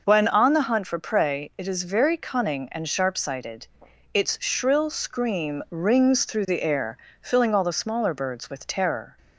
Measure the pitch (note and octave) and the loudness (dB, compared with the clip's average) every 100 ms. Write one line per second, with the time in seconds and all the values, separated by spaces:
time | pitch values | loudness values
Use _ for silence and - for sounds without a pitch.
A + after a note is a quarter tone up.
0 | - G#3+ G#3 G3+ B3+ D4+ A#3 A3 F#3+ E3+ | 6 6 6 4 4 4 2 -2 -2 -8
1 | - G#3+ D3+ C#3 D3 - F#3 F3+ F3+ G3+ | 0 2 2 0 -6 -8 -4 -4 -2 0
2 | D4 E4 - B3 F#3+ C#3 C3 E3 D#3+ - | 2 0 -4 -2 -2 -2 -6 -8 -4 0
3 | F#3 F#3 - C3 A#2+ A2+ - _ - _ | 0 0 -6 -6 -8 -12 -16 _ -20 _
4 | _ G3+ - - - - B3+ C#4+ D#4 - | _ -2 -2 -4 -4 -2 2 2 0 -4
5 | - - A#3+ F#3+ D3+ D3 - E3 F#3 C4 | -6 -4 -2 -2 -2 -6 -6 -2 2 4
6 | B3+ C4 - A3 F#3+ F3+ D#3+ C#3+ A2+ C3 | 6 4 0 -2 -2 0 0 0 -2 -8
7 | - _ - B3 A#3 G#3 F3 E3 G#3+ A#3 | -20 _ 0 2 4 2 2 -2 -4 -2
8 | G#3+ C3+ C3+ B2 - C#3 - - F#3 B2 | -2 -2 -4 -6 -10 -12 -8 -2 0 -2
9 | - _ _ | -8 _ _